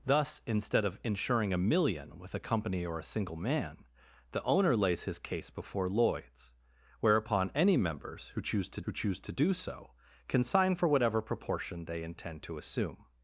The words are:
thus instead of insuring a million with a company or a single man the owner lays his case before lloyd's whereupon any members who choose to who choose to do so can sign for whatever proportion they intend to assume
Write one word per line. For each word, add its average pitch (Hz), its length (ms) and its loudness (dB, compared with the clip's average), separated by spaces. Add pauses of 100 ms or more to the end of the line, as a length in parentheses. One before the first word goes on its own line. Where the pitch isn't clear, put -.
thus 147 420 0
instead 110 360 0
of 98 200 -2
insuring 107 500 0
a 90 40 2
million 90 600 0
with 90 160 -10
a 104 60 -4
company 98 460 -2
or 82 140 -4
a 80 40 -8
single 90 320 -4
man 90 500 -4 (460)
the - 120 -4
owner 156 320 4
lays 95 280 2
his 92 160 -4
case - 300 -6
before - 400 -4
lloyd's 98 640 0 (460)
whereupon 107 540 4
any 180 220 4
members 80 540 -2
who - 120 -4
choose 98 280 0
to - 120 -8
who 95 120 -4
choose - 280 -2
to - 120 -8
do 170 220 2
so - 380 -8 (360)
can 123 160 2
sign 185 320 4
for 175 120 2
whatever 117 340 4
proportion 87 640 -4
they 82 160 -4
intend 82 420 -8
to 80 140 -8
assume 80 480 -4 (180)